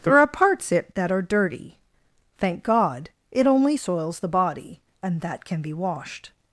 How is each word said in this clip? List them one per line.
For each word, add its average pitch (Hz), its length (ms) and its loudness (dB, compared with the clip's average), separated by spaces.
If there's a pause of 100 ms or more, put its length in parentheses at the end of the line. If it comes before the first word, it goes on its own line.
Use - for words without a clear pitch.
There 277 140 6
are 294 100 8
parts - 440 0
it - 240 -2
that 180 160 -2
are 190 100 0
dirty. 190 560 -2 (640)
Thank 180 240 -2
God, 165 480 0 (200)
it 254 140 2
only 269 320 4
soils 170 460 -4
the 180 80 -4
body, 165 520 -2 (220)
and 175 180 -2
that - 240 -8
can 160 160 -6
be 151 120 -8
washed. 165 580 -8 (220)